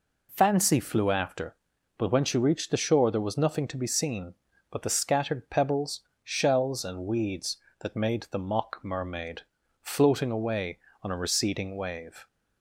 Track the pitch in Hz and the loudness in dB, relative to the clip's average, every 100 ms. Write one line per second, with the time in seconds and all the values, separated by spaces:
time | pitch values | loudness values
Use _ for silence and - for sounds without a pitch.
0 | _ _ _ - 196 196 - 139 - 117 | _ _ _ 2 4 6 4 2 2 2
1 | 101 98 90 - 82 _ _ _ _ - | 2 2 0 -6 -10 _ _ _ _ -4
2 | 104 127 143 127 131 165 - - - 151 | 2 2 2 2 2 0 -2 -4 4 4
3 | 117 107 104 117 151 - 139 131 123 - | 6 2 -2 0 0 0 -6 -4 -2 -2
4 | 156 107 90 - _ _ _ - - - | -2 -6 -8 -16 _ _ _ -8 -2 -2
5 | - 143 143 135 - - 139 143 143 - | 0 0 0 -6 -2 0 2 0 -2 -8
6 | _ _ - - 147 131 131 131 92 92 | _ _ -8 0 4 4 2 -2 -6 -6
7 | 92 113 104 92 - - _ _ 110 110 | -2 0 0 -2 -6 -8 _ _ -6 0
8 | 110 117 - 101 92 107 - - 101 92 | 0 0 -4 -6 -2 -2 -4 -12 -6 -4
9 | 90 87 82 85 - _ _ _ - - | -4 -6 -8 -12 -16 _ _ _ -10 4
10 | 143 131 131 113 113 107 90 80 _ _ | 4 4 -2 -2 -2 -2 -4 -8 _ _
11 | 101 90 90 - 104 98 95 98 92 85 | -6 -4 -2 0 0 -2 -6 -6 -6 -6
12 | 82 - - _ _ _ | -12 -18 -20 _ _ _